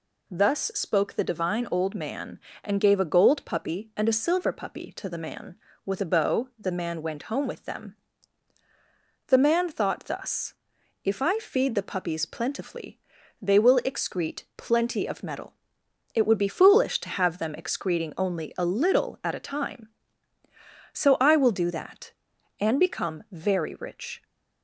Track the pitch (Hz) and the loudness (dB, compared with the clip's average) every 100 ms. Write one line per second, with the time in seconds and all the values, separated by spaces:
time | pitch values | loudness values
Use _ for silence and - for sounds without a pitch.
0 | _ _ _ 175 202 294 - - - 202 | _ _ _ 2 2 2 -4 -8 -2 0
1 | 202 - 175 165 170 214 247 180 190 196 | 0 -2 -2 -2 -2 -2 -2 0 0 -2
2 | 151 92 92 170 - - - 202 202 196 | -6 -8 -10 -12 -18 -14 -4 2 4 4
3 | 170 175 208 294 - 220 156 170 220 - | 4 6 6 4 -2 -6 -4 -6 -6 -2
4 | 220 220 - 359 214 - - - - - | 0 0 0 0 -2 -4 -10 -10 -12 -10
5 | 185 165 160 - - 170 _ _ - 190 | -8 -8 -8 -10 -14 -18 _ _ -6 -4
6 | 180 170 151 180 262 _ 196 175 170 170 | 2 2 2 0 -2 _ -4 -2 -4 -4
7 | 160 151 - 240 269 160 - - 196 - | -6 -6 -4 -4 -2 -6 -8 -10 -12 -16
8 | _ _ _ _ _ _ _ _ _ _ | _ _ _ _ _ _ _ _ _ _
9 | _ _ _ 262 285 330 359 - 196 - | _ _ _ 4 6 4 0 -2 -2 -2
10 | - - - - - _ _ _ _ _ | -6 -8 -6 -8 -10 _ _ _ _ _
11 | - 196 285 440 - 254 262 226 - 208 | -4 -2 -2 -2 -2 -2 0 -2 -4 -6
12 | 175 160 - - 269 277 - - - - | -4 -6 -6 -4 -4 -4 -12 -12 -14 -16
13 | _ _ _ _ 190 202 226 262 269 269 | _ _ _ _ 4 6 6 4 2 -4
14 | - 185 160 - _ - - 233 240 220 | -6 -4 -4 -6 _ -20 0 0 2 -2
15 | 170 - 175 143 - _ _ _ _ _ | -4 -6 -8 -8 -10 _ _ _ _ _
16 | _ - 214 202 202 - 381 294 180 - | _ 0 4 4 2 6 8 8 4 -4
17 | 170 - 180 170 160 151 - - 190 170 | -6 0 0 0 -6 -6 -8 -4 -2 -2
18 | 160 - 185 170 156 - 175 202 349 269 | -2 -4 -4 -2 -6 -4 -2 0 2 2
19 | - - 170 156 - 285 - - 214 _ | 0 -6 -6 -6 -8 -6 -6 -8 -20 _
20 | _ _ _ _ _ _ - - - - | _ _ _ _ _ _ -20 -20 -18 0
21 | 285 269 269 311 262 190 175 170 - - | 4 6 6 6 4 2 -2 -2 -10 -16
22 | - _ _ _ _ _ 214 269 359 - | -20 _ _ _ _ _ 0 2 0 0
23 | 175 156 - 165 185 190 151 - - - | -4 -6 -12 -4 0 0 -2 -6 -12 -10
24 | - - _ _ _ _ | -14 -14 _ _ _ _